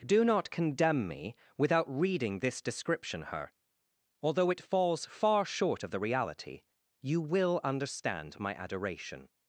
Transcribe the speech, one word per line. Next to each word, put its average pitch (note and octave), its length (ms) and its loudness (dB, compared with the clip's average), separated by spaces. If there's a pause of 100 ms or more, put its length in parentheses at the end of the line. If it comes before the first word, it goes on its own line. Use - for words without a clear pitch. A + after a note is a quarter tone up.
Do G3+ 180 6
not A3 280 2
condemn D#3 560 2
me D#2+ 260 -6 (240)
without E3 300 4
reading C3+ 520 0
this B2 220 -2
description - 640 -4
her. D2+ 280 -8 (720)
Although F3+ 300 2
it F3+ 100 -2
falls F3 460 0
far G#3+ 400 2
short D#3 380 -2
of F2 80 -8
the G2 80 -4
reality, G2+ 640 -4 (360)
you D#3 220 -2
will F3 420 2
understand B2+ 760 -4
my G2+ 160 -4
adoration. F2+ 760 -6 (180)